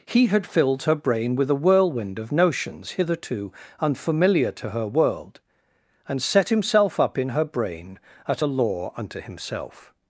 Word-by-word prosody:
He 245 +1 +4
had 210 -3 +1
filled 135 -4 +1
her 155 0 +4
brain 125 -4 -1
with 140 +2 0
a - - +5
whirlwind 140 - +2
of 110 +5 -8
notions 170 -3 0
hitherto 145 - -3 0.3
unfamiliar 160 +5 +2
to 110 - -9
her 115 0 -3
world 105 - -1 0.7
and 135 -2 -3
set 195 +10 +4
himself 215 -3 +3
up - - +1
in 130 0 -1
her 155 +5 0
brain 95 - -6 0.3
at - - -2
a 150 - +1
law 125 -10 -2
unto - - -8
himself. - - -10
145 Hz, 160 wpm, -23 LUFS, 120-180 Hz, 0.7 s, a